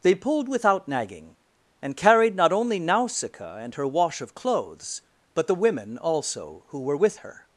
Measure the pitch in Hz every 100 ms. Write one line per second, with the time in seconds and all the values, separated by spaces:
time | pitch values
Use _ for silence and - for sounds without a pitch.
0 | 185 185 233 302 262 254 208 190 143 135
1 | 104 87 78 _ _ _ _ _ 139 135
2 | 196 226 226 190 165 190 240 202 165 208
3 | 247 - 113 - 85 95 120 131 139 151
4 | 170 - 117 - 254 214 92 80 - -
5 | _ _ _ - 160 180 226 139 104 120
6 | 165 156 - 113 76 82 _ 143 131 147
7 | 202 - 107 - _